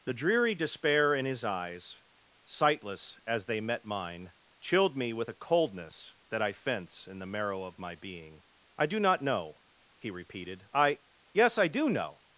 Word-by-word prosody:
The 130 - -2
dreary 225 - +3
despair 150 -2 +3
in 135 -2 0
his 130 -3 -3
eyes, 90 -4 -6 0.4
sightless 150 -11 0
as 115 -4 -1
they 110 0 -2
met 120 +1 -3
mine, 90 -3 -7 0.3
chilled 190 -4 +3
me 120 -3 -2
with 115 0 -4
a 115 - -9
coldness 150 - -1
that 110 0 -3
I 105 -2 +1
fence 110 -5 -5
in 95 0 -13
the 95 - -10
marrow 100 -1 -4
of 90 -1 -13
my 90 -2 -9
being. 80 -5 -14 0.3
"I 150 - +3
do 215 +6 -2
not 185 -7 +4
know," 105 - -2 0.4
he - - -8
repeated. 90 +1 -11
"I... 145 +1 +4 0.3
Yes, 235 0 +6
I 190 - +7
do 285 - +1
know!" - - -3
115 Hz, 175 wpm, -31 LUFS, 95-150 Hz, 0.4 s, I